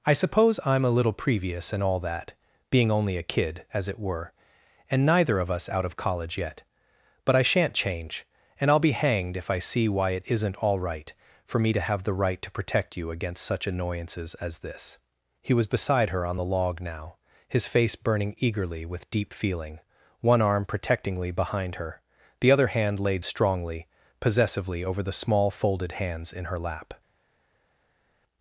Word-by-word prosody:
I 150 - +5
suppose 215 +8 +5
I'm 135 -1 +3
a 125 - +3
little 120 -2 +3
previous 95 -8 -1
and 100 -2 -2
all 95 -1 +1
that, 85 -1 -7 0.4
being 120 -3 +5
only 105 -3 +1
a 85 - -6
kid, 85 0 -3
as 100 -2 -1
it 100 +2 -6
were, 90 -5 -6 0.6
and 135 +1 +3
neither 160 - +5
of 90 0 -2
us 90 0 0
out 95 -1 -1
of 85 -3 -7
college 85 -2 -4
yet, - - -7 0.6
but 130 - +4
I 130 - +6
shan't 170 +4 +3
change, 85 -4 -2 0.3
and 140 +1 +4
I'll 150 - +7
be 155 -2 +3
hanged 95 -11 0
if 90 - -5
I 90 - 0
see 115 +4 +3
why 95 -2 0
it 95 0 -4
isn't 105 -5 0
all 100 -2 0
right 80 -4 -7 0.3
for - - -1
me 110 0 +3
to 105 - 0
have 105 -3 -2
the 100 -1 -2
right 95 -2 -1
to - - -8
protect - - -3
you 80 -2 -6
against 85 +2 -2
such - - -1
annoyances 85 -2 -2
as 85 -2 -2
this" - - -3 0.4
He - - +1
was 115 -3 +3
beside 115 -2 +4
her 90 -1 -2
on 90 +1 -4
the 90 - -3
log 90 -1 -1
now, 80 -1 -10 0.3
his - - +4
face 115 -3 +3
burning 105 -2 -1
eagerly 95 -9 -2
with 90 +1 -10
deep 105 -2 -3
feeling, 80 -6 -5 0.4
one 120 -1 +5
arm 100 -1 +2
protectingly 90 -2 -1
behind 90 0 -3
her, 80 -2 -9 0.4
the 130 - +7
other 140 -2 +6
hand 105 -4 -1
laid 95 -3 -1
strongly, 85 -3 -1 0.3
possessively 90 -3 +3
over 95 +2 -3
the 95 0 -4
small 100 +1 +3
folded 95 -3 -2
hands 85 -4 -3
in 90 0 -9
her 90 0 -5
lap. 85 -2 -8
95 Hz, 185 wpm, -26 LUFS, 90-110 Hz, 0.6 s, I'll